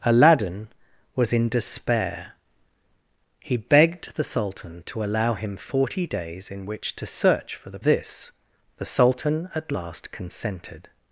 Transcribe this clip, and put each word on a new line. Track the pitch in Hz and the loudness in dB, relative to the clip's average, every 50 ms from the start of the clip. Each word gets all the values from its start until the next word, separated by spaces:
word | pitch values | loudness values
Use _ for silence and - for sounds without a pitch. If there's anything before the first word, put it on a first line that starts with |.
| - | 4
Aladdin | 120 117 120 143 160 165 131 107 87 90 101 110 - _ _ _ _ _ _ _ _ _ | 4 6 8 8 8 8 6 2 -4 -4 -8 -10 -14 _ _ _ _ _ _ _ _ _
was | 131 123 - | -2 0 2
in | 123 117 117 113 | 2 2 2 2
despair. | - 120 - - - - - - 120 113 98 87 87 85 87 - - _ _ _ _ _ _ _ _ _ _ _ _ _ _ _ _ _ _ _ _ _ | 2 2 2 2 0 0 0 0 0 2 0 -2 -6 -8 -14 -16 -20 _ _ _ _ _ _ _ _ _ _ _ _ _ _ _ _ _ _ _ _ _
He | _ - 127 | _ -2 -2
begged | 117 107 _ 143 147 160 170 170 - - - - | -2 2 _ 6 6 6 6 2 -8 -14 -10 -6
the | - 143 | -6 -4
Sultan | - - 123 107 98 95 - - 85 85 87 - | -2 0 -2 -2 -2 -6 -8 -14 -12 -14 -12 -14
to | - - 113 107 | -8 -6 -4 -2
allow | 101 104 110 113 117 113 | -2 0 0 2 0 0
him | 95 110 101 98 | -2 -4 -6 -6
forty | 92 - - - 135 131 - - 190 180 | -8 -8 -2 0 0 0 0 0 -4 -4
days | - - 95 85 82 85 92 98 - | -2 -2 -4 -4 -6 -8 -10 -10 -10
in | 98 98 95 | -10 -8 -6
which | 98 107 - - - - | -8 -8 -6 -8 -10 -8
to | - - | -8 -6
search | - - - - 190 151 - - - - | -4 -2 2 4 4 2 2 -2 -12 -16
for | - - - | -14 -14 -14
the | 98 - | -14 -2
This | - 147 147 - - - - - - - _ _ _ _ _ _ _ _ _ | 2 2 2 2 0 -8 -10 -10 -12 -12 _ _ _ _ _ _ _ _ _
the | _ - | _ -4
Sultan | - - - 127 127 127 - - 151 151 160 175 185 - | -2 4 4 4 4 4 2 0 0 0 0 -4 -4 -8
at | 160 - - | -8 -6 -4
last | 135 95 87 85 85 - - - | -6 -4 -4 -6 -8 -10 -12 -14
consented. | - - 92 87 - - - 110 95 87 - - 80 80 - - _ _ _ _ | -12 -10 -10 -8 -6 -4 -4 -4 -6 -6 -10 -14 -16 -16 -18 -20 _ _ _ _